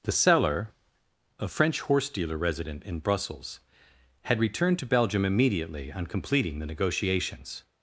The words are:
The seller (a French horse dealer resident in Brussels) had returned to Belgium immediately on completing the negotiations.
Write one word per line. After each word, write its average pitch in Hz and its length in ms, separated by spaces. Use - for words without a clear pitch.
The - 80
seller 110 600
(a 113 100
French 156 360
horse 143 280
dealer 80 280
resident 78 480
in 87 160
Brussels) - 580
had 117 180
returned 175 400
to 135 60
Belgium 104 400
immediately 87 680
on 87 160
completing 87 520
the 78 80
negotiations. 92 1000